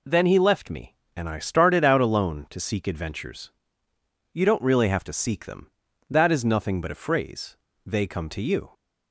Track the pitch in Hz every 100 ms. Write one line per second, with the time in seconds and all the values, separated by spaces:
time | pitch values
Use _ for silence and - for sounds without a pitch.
0 | - 170 180 190 190 196 - 69 60 _
1 | _ - 165 156 - 160 175 175 147 135
2 | 120 107 92 76 73 92 - 101 - 78
3 | 82 76 64 - - _ _ _ _ _
4 | _ _ _ 131 135 220 131 127 107 95
5 | - - - 104 - 50 - _ _ _
6 | _ 147 170 151 117 110 107 92 80 -
7 | - 160 71 - - _ _ _ - 104
8 | 101 - 80 - 123 196 - _ _ _
9 | _